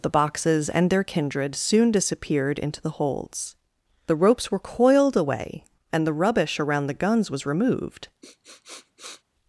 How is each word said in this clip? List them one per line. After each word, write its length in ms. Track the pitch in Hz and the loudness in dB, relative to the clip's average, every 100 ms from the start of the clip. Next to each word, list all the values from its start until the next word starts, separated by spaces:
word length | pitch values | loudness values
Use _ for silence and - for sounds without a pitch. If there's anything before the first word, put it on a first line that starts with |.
The 80 | 151 | 0
boxes 600 | 151 147 - 165 156 151 | 0 0 -2 0 0 0
and 200 | 165 175 | 0 2
their 140 | 190 | 2
kindred 540 | 196 170 143 143 139 - | 0 -2 -2 -4 -6 -6
soon 340 | - 214 233 | 0 4 4
disappeared 680 | 214 - - - 147 139 147 | 2 -2 -6 -2 -2 0 -2
into 200 | 147 - | -6 -6
the 220 | 160 - | -10 -4
holds, 540 | 147 - - - - _ _ _ _ _ - | -4 -4 -8 -12 -12 _ _ _ _ _ -4
the 80 | |
ropes 380 | 156 190 247 - | 2 4 2 -2
were 80 | 196 | -6
coiled 580 | - - 247 277 277 | -8 2 6 6 4
away, 480 | 220 143 117 - - _ _ _ | 2 0 -2 -6 -12 _ _ _
and 120 | 165 | 0
the 80 | 160 | 0
rubbish 460 | 151 196 226 151 - | 2 2 2 0 -2
around 280 | 147 147 139 | 0 0 -2
the 60 | |
guns 380 | - 185 233 202 | -2 0 0 0
was 140 | 139 | -4
removed. 640 | 139 151 247 - - - - _ - _ - - - - _ _ - - _ _ | -2 0 0 0 -4 -12 -20 _ -20 _ -20 -20 -20 -20 _ _ -20 -20 _ _